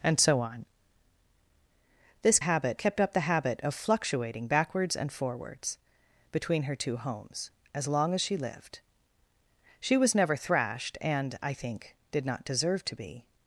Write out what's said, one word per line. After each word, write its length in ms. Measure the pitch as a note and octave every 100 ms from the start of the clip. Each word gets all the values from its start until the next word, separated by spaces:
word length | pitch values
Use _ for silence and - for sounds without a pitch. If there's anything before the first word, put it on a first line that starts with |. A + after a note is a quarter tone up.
And 160 | E3 D#3
so 200 | - C3+
on; 240 | A#2 A#2 - _ _ _ _ _ _ _ _ _ _ _ _ _ _ _
this 180 | A3 -
habit 400 | E3+ D#3+ C3 -
kept 220 | G#3 -
up 140 | G3
the 60 | F#3
habit 400 | D#3 E3 C3 A2+
of 120 | C#3+
fluctuating 720 | - - A3 - C3+ A#2 A2+ A#2
backwards 480 | D3 D#3+ F#3+ F#3 -
and 160 | C#3+
forwards, 640 | - C3 B2 - - - - _ _ _ _ _
between 320 | D#3 - E3
her 120 | C#3 C#3
two 200 | - A#2+
homes, 540 | B2+ G#2 G#2 - - _ _
as 140 | C#3+ C3+
long 260 | D3 D#3+
as 60 | F#3
she 160 | - G3
lived. 440 | C3 - - - _ _ _ _ _ _ _ _ _ _
She 160 | - C4
was 180 | B3+
never 220 | G#3 E3+ D3
thrashed, 600 | - E3 A2 A#2+ - -
and, 380 | D#3+ C#3+ C3+ -
I 120 | C#3+
think, 420 | C3+ B2 G#2+ - _ _
did 160 | D3 C3+
not 180 | A#2+
deserve 400 | - B2+ E3 F#3+ -
to 100 | B2
be. 300 | F#2+ A#2 _ _